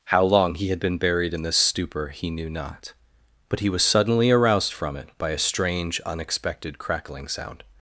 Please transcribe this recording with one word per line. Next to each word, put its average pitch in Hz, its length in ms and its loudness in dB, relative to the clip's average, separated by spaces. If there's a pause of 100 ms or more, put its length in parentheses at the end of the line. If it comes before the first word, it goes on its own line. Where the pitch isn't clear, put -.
How 95 180 4
long 92 320 4
he 95 140 -2
had 92 100 -2
been 90 180 0
buried 87 360 0
in 80 100 -6
this 82 140 -2
stupor 76 520 0
he 82 200 -8
knew 82 200 -6
not, 76 440 -10 (560)
but - 100 -2
he 101 100 0
was 90 140 2
suddenly 117 460 4
aroused 117 440 4
from 73 240 -4
it 69 220 -12
by 80 120 -2
a 78 80 -2
strange, 87 640 -2
unexpected 82 760 -6
crackling 71 500 -6
sound. - 360 -10 (200)